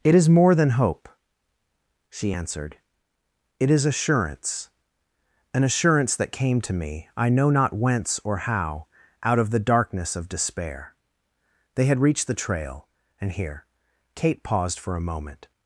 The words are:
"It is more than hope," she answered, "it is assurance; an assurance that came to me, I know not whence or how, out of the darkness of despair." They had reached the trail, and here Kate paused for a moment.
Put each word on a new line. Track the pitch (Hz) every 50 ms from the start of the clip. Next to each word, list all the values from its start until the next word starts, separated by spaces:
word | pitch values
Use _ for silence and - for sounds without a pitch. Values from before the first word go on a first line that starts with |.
| _
"It | 151 165
is | 185 165 160
more | 165 170 175 180 180
than | 160 151 139 120 123
hope," | 127 92 76 _ _ - _ _ _ _ _ _ _ _ _ _ _ _ _ _ _ _ _ _ _ _
she | - - - 101
answered, | 95 87 85 - - 76 76 78 - _ _ _ _ _ _ _ _ _ _ _ _ _ _ _ _ _
"it | 131 135
is | 156 147 135
assurance; | 151 131 - - - 151 123 92 76 73 - - - - - - _ _ _ _ _ _ _ _ _ _ _ _ _ _ _ _ _ -
an | 127 135
assurance | 131 - - - 170 156 147 135 117 -
that | - 107 -
came | - - 135 131 127 120
to | - - 95
me, | 90 82 73 73 78 - _ _
I | - 117 120
know | 120 131 139 147
not | 143 139 135 - -
whence | 104 120 127 127 117 95 - - - _
or | 107 104 90 -
how, | - 117 101 85 78 76 80 80 _ _ _ _ _ _ _ -
out | 113 120 117
of | 113 107
the | 117 113
darkness | 104 - 117 117 113 _ - 95 87 - -
of | 87 82 87
despair." | 92 78 - - - - 87 78 69 69 71 - _ _ _ _ _ _ _ _ _ _ _ _ _ _ _ _ _
They | - 131
had | 135 143 127
reached | 135 147 151 - -
the | - 117
trail, | - - - 95 80 76 67 65 71 - _ _ _ _ _ _ _
and | 101 98 85
here | 104 95 76 73 82 _ _ _ _ _ _ _ _ _ _ _
Kate | - - 160 151 _ _
paused | - 110 95 90 90 - -
for | - 98 90
a | 85 85
moment. | 85 82 78 73 73 69 _ - _ _ _ _